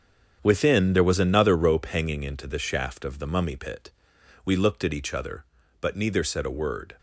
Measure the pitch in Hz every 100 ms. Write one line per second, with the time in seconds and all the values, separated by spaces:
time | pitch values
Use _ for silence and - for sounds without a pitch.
0 | _ _ _ _ 104 101 147 120 92 92
1 | 90 90 90 101 104 85 82 80 - 85
2 | 80 73 69 69 71 76 - 71 65 -
3 | 67 67 73 90 85 64 - - - _
4 | _ _ _ - - 92 104 - 87 73
5 | 69 69 - - - _ _ _ - 95
6 | 107 92 80 80 67 69 76 53 50 -